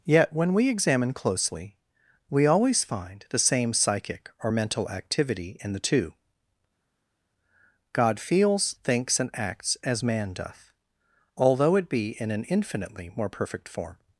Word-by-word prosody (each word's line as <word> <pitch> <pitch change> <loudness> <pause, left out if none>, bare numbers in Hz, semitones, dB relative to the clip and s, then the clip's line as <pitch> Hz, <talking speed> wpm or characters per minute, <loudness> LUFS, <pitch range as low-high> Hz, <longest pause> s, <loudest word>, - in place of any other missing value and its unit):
Yet, 160 +1 +5
when 170 +3 +1
we 225 +7 +4
examine 130 - +2
closely, 95 - -2 0.5
we 140 +1 +4
always 230 - +5
find 100 -2 -10
the 125 - -2
same 120 -1 +4
psychic 105 -3 0
or 110 - -1
mental 110 0 -2
activity 95 - -3
in 105 - -7
the 100 - -6
two. - - 0 1.8
God 115 -4 +2
feels, 200 - +2
thinks, 125 0 +2
and 130 -1 -2
acts - - -3
as 125 -1 -2
man 110 -5 -2
doth, - - -12 0.6
although 135 +7 +4
it 185 -3 0
be 115 -4 -3
in 110 -2 -4
an 105 +1 -4
infinitely 105 - -4
more 105 -4 -3
perfect - - -7
form. - - -10
120 Hz, 145 wpm, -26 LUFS, 105-160 Hz, 1.8 s, Yet